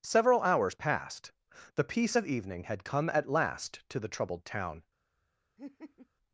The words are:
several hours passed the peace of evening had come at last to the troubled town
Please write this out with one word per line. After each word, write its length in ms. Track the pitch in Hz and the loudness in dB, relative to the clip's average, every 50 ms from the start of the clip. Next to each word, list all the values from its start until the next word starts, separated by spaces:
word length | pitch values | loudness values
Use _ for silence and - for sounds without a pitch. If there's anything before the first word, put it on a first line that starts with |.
| - | -8
several 380 | - - 220 226 247 247 226 | 4 4 6 6 8 4 6
hours 320 | - 180 180 143 101 90 - | 4 4 4 4 2 0 -2
passed 580 | - - 151 135 82 69 - - - - - _ _ _ _ - - - - _ | -2 0 0 0 0 -2 -8 -14 -16 -16 -20 _ _ _ _ -20 -20 -20 -4 _
the 80 | - 143 | -2 -2
peace 340 | - - 233 233 208 - | 0 2 0 0 2 2
of 100 | 240 202 | 0 0
evening 380 | 156 135 117 95 95 92 87 90 | 0 -4 -4 -2 -6 -8 -8 -6
had 220 | - 110 98 - | -6 -6 -6 -6
come 240 | - - 143 156 165 | -2 -2 0 0 2
at 180 | - 151 147 | 0 0 0
last 560 | - 135 165 143 85 62 - - - - - _ _ | 2 0 2 2 0 -2 -6 -12 -14 -14 -18 _ _
to 100 | - - | -8 -6
the 80 | 101 | -6
troubled 380 | - - - 110 90 87 87 _ | -6 -4 -6 -4 -4 -4 -10 _
town 400 | - - 104 92 85 78 82 _ _ _ _ _ _ _ _ _ _ _ _ _ _ _ _ 262 269 285 _ 320 294 _ _ 254 _ _ _ _ _ | -8 -6 -4 -4 -4 -8 -10 _ _ _ _ _ _ _ _ _ _ _ _ _ _ _ _ -18 -18 _ _ -20 -20 _ _ -20 _ _ _ _ _